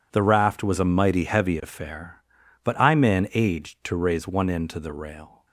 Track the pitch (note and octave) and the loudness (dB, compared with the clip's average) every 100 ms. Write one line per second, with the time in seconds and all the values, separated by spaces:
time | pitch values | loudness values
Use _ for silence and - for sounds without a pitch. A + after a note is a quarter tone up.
0 | _ G#2+ G2+ G#2+ G#2 - G#2 F2 F2+ F2+ | _ 0 4 4 2 0 -4 0 2 2
1 | G2 F2+ D#2+ G#2+ F#2 D#2 - - D2+ D#2 | 2 0 0 0 0 -4 -6 -14 -14 -14
2 | E2+ - _ _ _ _ - A#2 C3+ D#3 | -16 -20 _ _ _ _ -6 2 4 6
3 | B2 F#2+ G2+ A2+ A2 E2 D2 - - F2 | 4 4 0 0 0 -2 -8 -16 -6 -2
4 | F2 E2+ G2 F#2+ F#2 F2 D#2+ F2 D#2 D2 | 0 -2 -2 -2 -2 -2 -4 -8 -10 -12
5 | D2+ D2+ D2+ _ _ | -14 -16 -20 _ _